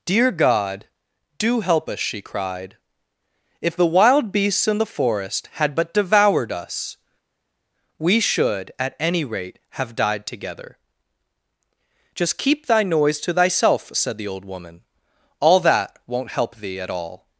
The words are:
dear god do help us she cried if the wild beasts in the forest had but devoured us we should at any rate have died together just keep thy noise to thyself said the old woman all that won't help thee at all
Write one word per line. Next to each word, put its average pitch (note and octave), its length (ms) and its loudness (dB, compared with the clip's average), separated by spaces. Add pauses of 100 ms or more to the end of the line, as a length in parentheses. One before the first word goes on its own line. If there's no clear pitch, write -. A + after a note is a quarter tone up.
dear A#3 260 2
god A2+ 560 0 (500)
do A#3+ 220 0
help E3 280 0
us G#2 120 -6
she - 220 -6
cried F#2+ 560 -8 (840)
if E3+ 160 -4
the F3 120 2
wild G#3+ 440 4
beasts G3+ 360 0
in G#3+ 120 0
the A3 80 0
forest G#2+ 640 -4
had D3 220 -2
but E3 180 -2
devoured G3 600 2
us - 440 -8 (1000)
we F#3+ 220 2
should A2 580 -2
at C3 220 -4
any E3+ 240 -2
rate G2 360 -8 (120)
have A#2 240 -6
died G#2+ 300 0
together G2 520 -12 (1400)
just - 220 -2
keep D4 280 0
thy A3 180 4
noise D3+ 380 2
to F3 120 -4
thyself F3+ 640 2
said A2+ 220 -4
the G#2 100 -6
old F#2+ 180 -8
woman F2 380 -12 (560)
all E3+ 220 6
that B2 360 2 (100)
won't A#2+ 240 -6
help A#2+ 260 -4
thee G2 220 -8
at F#2 100 -6
all F2+ 380 -8 (120)